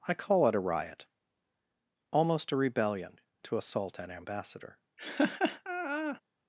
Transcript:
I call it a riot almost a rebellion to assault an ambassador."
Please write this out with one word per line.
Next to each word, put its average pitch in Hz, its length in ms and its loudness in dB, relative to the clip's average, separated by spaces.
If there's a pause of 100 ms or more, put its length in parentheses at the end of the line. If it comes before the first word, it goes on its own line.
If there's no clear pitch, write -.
I 175 80 2
call 175 320 6
it 107 80 6
a 104 40 4
riot 82 460 -2 (1040)
almost 160 400 2
a 147 40 0
rebellion 107 640 0 (240)
to - 140 -2
assault 98 420 -2
an 90 140 -10
ambassador." 95 640 -8 (1700)